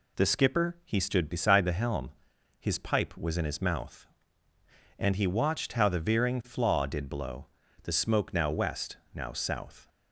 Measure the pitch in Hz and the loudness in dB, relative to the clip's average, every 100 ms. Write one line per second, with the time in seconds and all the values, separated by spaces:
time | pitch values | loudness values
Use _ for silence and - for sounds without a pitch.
0 | _ - 95 - 135 170 170 - - 101 | _ 0 0 4 2 4 -2 -4 -4 -2
1 | - 95 76 87 - 101 87 85 120 92 | 2 0 0 -2 4 4 4 0 0 -2
2 | 65 - _ _ _ _ 107 - - 135 | -6 -14 _ _ _ _ -4 -4 -2 -2
3 | 104 - 82 85 78 73 95 78 58 - | -2 -4 -2 0 -2 0 -2 -2 -6 -14
4 | - _ _ _ _ _ _ - _ - | -20 _ _ _ _ _ _ -20 _ -2
5 | 104 95 95 98 147 156 - 120 104 87 | 0 2 2 2 0 -2 -6 2 4 4
6 | 80 113 123 127 - - 113 80 71 76 | 2 2 2 -2 -6 0 2 2 2 -2
7 | 69 71 65 64 - _ _ - - - | -4 -6 -6 -8 -12 _ _ -12 -4 -2
8 | - 110 - 90 76 80 95 67 - - | 2 0 2 0 0 0 -2 -4 -12 -14
9 | _ 80 62 58 - 67 50 - - _ | _ -8 -6 -6 -4 -4 -6 -16 -20 _
10 | _ | _